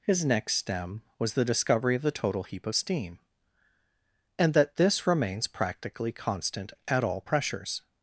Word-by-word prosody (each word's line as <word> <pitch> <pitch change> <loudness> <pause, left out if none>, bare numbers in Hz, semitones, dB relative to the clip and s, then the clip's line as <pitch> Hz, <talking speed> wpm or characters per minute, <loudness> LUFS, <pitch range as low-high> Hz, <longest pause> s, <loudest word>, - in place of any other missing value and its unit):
His 180 -5 +2
next 120 -6 +2
stem 95 +3 -3 0.2
was 115 -1 -1
the 130 -3 +2
discovery 120 +1 +3
of 125 - -2
the 150 -1 +1
total 100 -8 -2
heap 95 0 -12
of 110 - -3
steam, 110 - -1 1.2
and 165 -3 +4
that 145 -1 +4
this 185 +3 +4
remains 115 - +1
practically 115 0 -4
constant 100 -2 -4 0.2
at 130 -2 +2
all 110 - -1
pressures. 145 +9 -2
115 Hz, 155 wpm, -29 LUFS, 100-150 Hz, 1.2 s, and